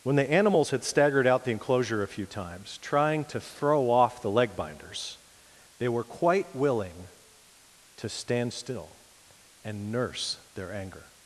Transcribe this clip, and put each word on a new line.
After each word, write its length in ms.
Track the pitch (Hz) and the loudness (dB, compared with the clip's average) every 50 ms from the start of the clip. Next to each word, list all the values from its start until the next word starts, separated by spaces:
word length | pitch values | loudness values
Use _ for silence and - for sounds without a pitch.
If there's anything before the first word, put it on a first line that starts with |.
| _ | _
When 120 | 127 143 | 4 2
the 140 | 143 139 131 | 4 4 4
animals 420 | 151 185 208 214 190 165 143 - | 4 4 6 6 4 4 4 2
had 120 | 139 123 - | 0 -2 -2
staggered 440 | - - 151 143 147 139 139 123 | 0 4 4 4 6 6 4 6
out 160 | 127 127 127 - | 6 4 4 2
the 80 | 127 | -2
enclosure 500 | 113 104 - - 127 127 123 107 113 107 | -4 -2 0 0 2 2 2 0 -2 -2
a 60 | 101 | -2
few 180 | - - - 98 | -4 -6 -8 -8
times 540 | - - 107 92 87 87 92 101 - - - | -8 -8 -10 -10 -10 -12 -14 -14 -16 -16 -14
trying 460 | - - - 143 147 151 156 156 143 | -6 0 2 2 2 2 0 -2 -4
to 140 | - - 113 | -6 -8 -10
throw 520 | - - - - 143 143 151 147 131 120 | -10 -10 -8 -2 2 2 4 4 4 4
off 300 | 120 123 123 117 - - | 6 6 6 4 2 -4
the 100 | - 107 | -4 2
leg 240 | 98 120 123 110 90 | 2 2 2 2 0
binders, 640 | 87 87 76 78 71 78 85 - - - - - - - - - - - - - - - - - | -8 -8 -8 -8 -14 -16 -14 -12 -12 -10 -12 -14 -16 -20 -20 -20 -20 -20 -20 -20 -20 -20 -20 -8
they 100 | _ 117 | _ -2
were 160 | 123 117 120 113 | -2 -2 -2 -4
quite 520 | - - - 170 170 175 202 - - - | -6 -6 0 2 2 2 2 0 -4 -4
willing 520 | 127 139 143 127 110 98 90 82 87 90 - - - - - - - _ - - - - - _ _ _ _ _ | 0 0 2 2 0 -2 -6 -10 -16 -18 -18 -20 -20 -20 -20 -20 -20 _ -20 -20 -20 -20 -20 _ _ _ _ _
to 120 | - - 107 | -10 -10 -8
stand 440 | - - - - 123 120 120 120 - | -8 -10 -4 -2 -2 -2 -2 -4 -6
still 420 | - - - 127 101 80 80 - - - - - - _ - - - - - _ _ - | -10 -10 -10 -10 -12 -12 -16 -20 -20 -20 -20 -20 -20 _ -20 -20 -20 -20 -20 _ _ -12
and 280 | 107 104 101 101 104 | -10 -10 -8 -8 -4
nurse 480 | 113 123 123 90 - - - - - - - - _ | -2 -2 -2 -4 -4 -6 -6 -6 -8 -10 -12 -16 _
their 180 | 104 92 90 101 | -12 -10 -8 -8
anger. 380 | 101 95 95 82 76 - - - - _ | -8 -10 -10 -12 -16 -20 -20 -20 -20 _